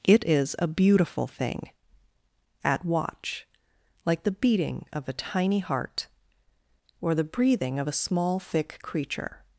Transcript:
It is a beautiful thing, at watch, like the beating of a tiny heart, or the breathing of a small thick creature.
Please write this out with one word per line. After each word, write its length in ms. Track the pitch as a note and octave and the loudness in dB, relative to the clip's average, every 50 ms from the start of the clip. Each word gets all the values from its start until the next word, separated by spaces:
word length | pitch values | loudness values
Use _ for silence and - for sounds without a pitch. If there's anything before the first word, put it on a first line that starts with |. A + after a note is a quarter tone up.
| - | 8
It 220 | - G3+ A3+ - | 8 6 6 6
is 300 | E3+ D#3 C#3+ C3+ C3+ - | 4 2 2 2 0 -2
a 100 | - F3 | -2 -2
beautiful 600 | D#3+ D#3+ - F#3 G3 G3+ G3 E3+ - - B2+ B2 | -2 2 4 4 6 6 4 4 2 0 -6 -6
thing, 420 | B2+ - - C3 - - - - - _ _ _ _ - _ _ _ _ _ _ _ _ _ _ _ _ _ - | -6 -4 -6 -4 -4 -4 -6 -10 -12 _ _ _ _ -20 _ _ _ _ _ _ _ _ _ _ _ _ _ -2
at 200 | - C#3 - - | 0 0 0 -2
watch, 640 | E3+ E3 D#3+ - - - _ - - - - - _ _ _ _ _ _ _ _ _ _ _ _ | -2 -2 0 -2 -4 -8 _ -10 -10 -10 -10 -14 _ _ _ _ _ _ _ _ _ _ _ _
like 180 | E3+ E3+ - - | -2 -2 0 0
the 80 | G#3 | -4
beating 540 | F#3+ _ - B3 A3+ F#3+ D#3 C3+ B2+ B2 - _ | -2 _ 2 2 2 2 0 -2 -4 -8 -10 _
of 160 | - D3 C3+ | -10 -8 -8
a 60 | - C3 | -6 -8
tiny 460 | - - - - F#3 F3+ F#3+ G3+ G3+ | -8 -8 -4 -2 0 2 2 0 0
heart, 480 | F3+ - C#3+ B2+ - - _ - - _ _ _ _ _ _ _ _ _ _ _ _ _ _ _ _ _ _ _ | 0 -2 -4 -4 -4 -6 _ -12 -12 _ _ _ _ _ _ _ _ _ _ _ _ _ _ _ _ _ _ _
or 140 | - E3+ E3 | -2 0 0
the 100 | D#3 D#3 | 0 0
breathing 540 | D#3 - A#3+ B3 C4 C4 G#3 - B2+ C3 C#3+ | -2 0 0 2 2 2 2 0 -4 -2 -2
of 80 | C#3 | -4
a 60 | D3 | -4
small 480 | D3 - - - F#3 F3 F3 F3+ F#3 F#3+ | -4 -6 -4 -2 -2 0 0 0 -2 -4
thick 400 | - - - D#3+ D#3 - - - | -4 -2 -2 -2 -2 -2 -10 -16
creature. 640 | - - - D#3+ C#3 - - - - - - - - _ _ | -14 -6 -4 -4 -4 -4 -6 -8 -8 -10 -12 -14 -20 _ _